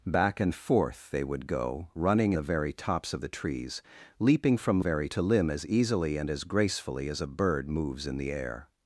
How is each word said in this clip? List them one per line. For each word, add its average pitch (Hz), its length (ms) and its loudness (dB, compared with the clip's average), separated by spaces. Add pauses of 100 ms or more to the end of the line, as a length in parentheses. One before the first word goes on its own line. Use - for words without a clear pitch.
Back 95 340 2
and 90 140 2
forth - 580 0
they 69 120 0
would 67 220 -4
go, 67 480 -4
running 101 400 4
the 80 100 2
very 76 300 0
tops - 400 -4
of 69 100 -6
the 71 80 -8
trees, 64 540 -6 (380)
leaping 131 380 4
from 95 240 2
very 78 320 0
to - 100 -2
limb 92 300 4
as 73 160 -6
easily 95 500 2
and 76 140 -4
as 73 140 -4
gracefully 85 640 -2
as 76 120 -6
a 80 60 -4
bird 73 420 -2
moves 71 380 -2
in 67 100 -4
the 69 140 -4
air. 62 380 -6 (160)